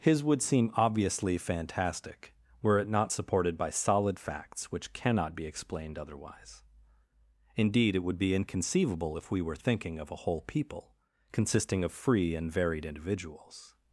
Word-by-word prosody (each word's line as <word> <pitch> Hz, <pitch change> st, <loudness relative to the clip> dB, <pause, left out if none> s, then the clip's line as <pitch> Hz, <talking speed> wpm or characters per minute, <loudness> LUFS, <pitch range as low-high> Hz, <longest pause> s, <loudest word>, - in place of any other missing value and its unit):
His 155 Hz, -2 st, +5 dB
would 150 Hz, -3 st, +4 dB
seem 120 Hz, -5 st, +4 dB
obviously 105 Hz, -4 st, +2 dB
fantastic 85 Hz, -1 st, -4 dB, 0.3 s
were 105 Hz, -1 st, +6 dB
it 100 Hz, -, -1 dB
not 105 Hz, 0 st, +2 dB
supported 85 Hz, -2 st, +1 dB
by -, -, -1 dB
solid 100 Hz, -2 st, +2 dB
facts -, -, -8 dB
which -, -, -7 dB
cannot 95 Hz, -10 st, 0 dB
be 80 Hz, -, -7 dB
explained 75 Hz, 0 st, -8 dB
otherwise. 75 Hz, -4 st, -14 dB, 0.9 s
Indeed 110 Hz, -2 st, +4 dB
it 90 Hz, -, -1 dB
would 90 Hz, 0 st, -2 dB
be 95 Hz, +1 st, +2 dB
inconceivable 90 Hz, -, 0 dB
if -, -, -11 dB
we 95 Hz, -2 st, 0 dB
were 80 Hz, -2 st, -4 dB
thinking 95 Hz, -10 st, -1 dB
of 75 Hz, -1 st, -10 dB
a -, -, -11 dB
whole -, -, -2 dB
people, -, -, -6 dB, 0.4 s
consisting 95 Hz, -2 st, +2 dB
of 85 Hz, -, -1 dB
free 95 Hz, -10 st, +2 dB
and 80 Hz, 0 st, -3 dB
varied 80 Hz, -2 st, 0 dB
individuals. 80 Hz, +2 st, -8 dB
95 Hz, 155 wpm, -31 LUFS, 80-105 Hz, 0.9 s, were